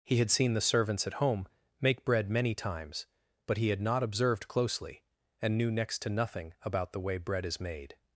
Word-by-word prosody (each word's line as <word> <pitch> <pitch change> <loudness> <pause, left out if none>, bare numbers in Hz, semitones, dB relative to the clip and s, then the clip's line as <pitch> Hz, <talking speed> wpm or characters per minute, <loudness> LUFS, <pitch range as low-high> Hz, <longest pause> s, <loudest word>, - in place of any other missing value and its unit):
He 125 - +2
had 120 -3 +4
seen 125 0 +6
the 110 - +1
servants 110 -4 +3
at 100 - -4
home 115 -10 +1 0.3
make 130 -1 +2
bread 110 -5 +3
many 120 +1 +2
times, 80 -9 -6 0.4
but - - 0
he 110 0 +2
had 100 -1 0
not 120 +4 +1
observed 115 -1 +1
closely 125 -2 -2 0.4
and 110 0 +1
knew 115 0 +2
next 110 0 -1
to 120 - -3
nothing 105 -6 -3
about 90 -2 -3
the 100 - -4
way 95 0 -2
bread 95 +1 -3
is 85 -1 -3
made. 80 -6 -8
110 Hz, 205 wpm, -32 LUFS, 95-120 Hz, 0.4 s, seen